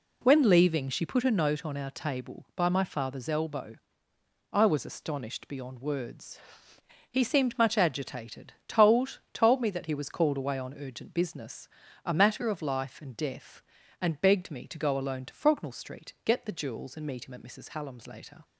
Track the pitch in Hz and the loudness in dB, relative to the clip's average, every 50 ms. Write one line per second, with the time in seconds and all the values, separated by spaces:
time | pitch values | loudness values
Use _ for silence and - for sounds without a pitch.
0 | _ _ _ _ - 247 285 311 277 214 180 170 180 175 160 151 131 135 - - | _ _ _ _ 6 6 6 8 8 8 8 8 8 6 4 0 -2 -2 -2 -4
1 | 165 - - 262 247 262 226 185 156 147 151 143 - 160 139 143 139 135 _ - | -4 0 0 0 2 2 2 2 2 2 0 -2 -4 -6 -6 -4 -6 -6 _ -4
2 | - 156 135 127 123 - - - - _ _ - 175 175 180 190 190 - - 151 | -4 -2 -2 -2 -6 -8 -12 -14 -16 _ _ 0 0 2 2 2 0 0 -2 -4
3 | 135 131 127 135 117 - 151 156 160 156 143 139 - 107 113 - _ _ _ _ | -4 -2 -4 -6 -4 -2 -2 -2 -2 -4 -6 -8 -8 -10 -16 -18 _ _ _ _
4 | _ _ _ _ _ _ _ _ _ _ - 196 220 202 160 139 - 139 - - | _ _ _ _ _ _ _ _ _ _ 2 4 4 4 4 2 -2 -6 -12 -8
5 | _ - 151 139 120 110 - - - _ 147 131 127 127 131 120 127 147 147 139 | _ -6 -6 -6 -6 -8 -10 -12 -10 _ -8 -8 -8 -10 -10 -8 -4 -4 -4 -4
6 | 120 117 117 - - - - - - - - - _ - - _ _ _ - _ | -4 -8 -10 -14 -16 -18 -18 -20 -20 -20 -20 -20 _ -20 -20 _ _ _ -20 _
7 | _ _ - 254 254 - - 277 262 247 - - 226 220 - 220 185 156 131 147 | _ _ 0 0 0 2 2 2 2 2 2 2 2 2 4 2 2 2 2 -4
8 | 131 - - 123 113 123 - 123 113 - - _ _ - - - 214 208 226 240 | -8 -6 -8 -10 -10 -10 -14 -16 -16 -18 -20 _ _ -2 6 8 8 8 8 4
9 | 262 - - - _ _ _ - 226 226 262 254 240 214 165 175 147 156 151 139 | 2 -2 -8 -16 _ _ _ 2 4 4 4 4 2 -2 -2 -2 -2 -2 -4 -2
10 | 143 - - - 170 151 139 139 131 139 139 135 131 127 139 139 143 135 120 - | -4 -8 0 2 2 2 2 0 -2 -2 -4 -4 -6 -8 -10 -10 -12 -10 -10 -12
11 | 151 - - 175 180 160 - 139 113 127 - - - _ _ _ - - - - | -16 -6 -2 -2 -2 -2 -4 -12 -12 -12 -14 -18 -20 _ _ _ -20 -20 -20 -10
12 | _ - 160 165 196 214 208 - 247 226 202 - 160 143 135 131 135 131 - - | _ -2 4 4 4 4 4 0 -4 -4 -4 -2 -2 -2 -2 -2 -4 -6 -10 -14
13 | 156 135 117 - 160 135 127 147 - - - - _ _ _ _ _ _ _ _ | -14 -12 -6 -6 -6 -6 -6 -8 -14 -20 -20 -20 _ _ _ _ _ _ _ _
14 | 180 170 156 - - 190 202 185 180 - 147 120 131 - - 147 - 147 135 135 | -2 -2 -2 2 4 4 4 4 0 -8 -10 -10 -10 -12 -8 -2 -2 0 0 0
15 | 135 139 131 131 131 - - - - 294 302 - - 147 - - - - - - | -2 -4 -6 -6 -8 -12 -16 2 2 2 2 2 -4 -10 -10 -12 -12 -12 -14 -14
16 | - - - _ _ - 240 - _ - 180 - - 135 117 120 131 131 - 160 | -14 -18 -20 _ _ 0 0 0 _ -8 -6 -4 -4 -4 -4 -6 -8 -10 -10 -8
17 | 156 147 131 123 - - 127 120 - 120 - - 120 - - 156 147 143 123 120 | -6 -6 -6 -6 -10 -12 -14 -14 -14 -16 -16 -16 -16 -10 -8 -8 -8 -8 -10 -12
18 | - - 113 107 - - - 147 151 _ _ | -14 -14 -14 -14 -16 -16 -18 -20 -20 _ _